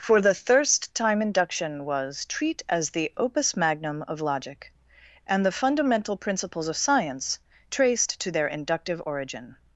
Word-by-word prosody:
For 220 -2 +6
the 200 -1 +5
thirst 270 +9 +4
time 215 -2 +2
induction 175 -8 -1
was 140 -1 -4
treat 320 0 -3
as 165 -3 0
the 160 -1 -3
opus 255 +4 +1
magnum 155 -4 -1
of 155 0 -7
logic, 140 -3 -5 0.5
and 195 0 +2
the 190 - +4
fundamental 245 - +1
principles 190 -5 -4
of 160 - -3
science 225 - +1 0.3
traced 245 -4 +2
to 185 - -3
their 155 -3 +1
inductive 165 +4 -4
origin. 140 - -8
175 Hz, 150 wpm, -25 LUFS, 150-220 Hz, 0.5 s, For